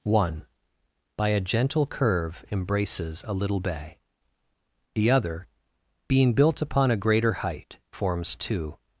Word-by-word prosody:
One, 95 -8 0 0.7
by 105 0 0
a 105 -1 +2
gentle 125 +10 +1
curve, 90 - -1
embraces 95 -4 0
a 105 - -3
little 100 0 -1
bay; 85 -3 -7 1.0
the 110 +3 +3
other, 90 -10 0 0.6
being 130 -2 +4
built 145 +4 +4
upon 140 -3 +2
a 115 - +2
greater 110 +2 +2
height, - - -7
forms 90 -3 -2
two. 80 -9 -4
105 Hz, 125 wpm, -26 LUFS, 90-120 Hz, 1.0 s, being